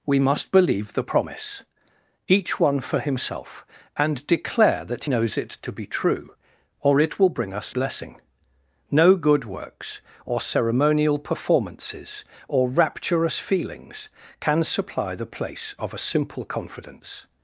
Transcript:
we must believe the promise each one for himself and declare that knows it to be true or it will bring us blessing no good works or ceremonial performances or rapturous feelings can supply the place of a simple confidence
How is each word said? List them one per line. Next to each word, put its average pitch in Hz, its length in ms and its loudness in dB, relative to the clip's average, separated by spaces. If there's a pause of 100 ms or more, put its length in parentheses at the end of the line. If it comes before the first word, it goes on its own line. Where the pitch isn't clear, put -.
we 139 140 4
must 139 320 2
believe 131 420 4
the 127 100 0
promise - 580 -4 (640)
each 190 320 2
one 143 200 4
for 131 200 -2
himself - 640 -4 (320)
and 147 300 0
declare 165 580 2
that 110 220 -6
knows 117 320 2
it 120 140 -4 (100)
to - 120 -8
be 101 140 -8
true - 480 -2 (460)
or 143 220 4
it 156 180 -2
will 196 80 6
bring 110 240 -2
us 101 220 -8
blessing - 500 -6 (720)
no 170 260 6
good 147 300 2
works - 560 -10 (240)
or 123 160 -2
ceremonial 147 760 2
performances - 1040 -2 (240)
or 127 200 2
rapturous 160 680 0
feelings 85 720 -6 (300)
can 156 240 2
supply 104 500 -4
the 110 180 -8
place - 460 -8
of 110 160 -6
a 101 60 -10
simple - 480 -2
confidence - 800 -10 (180)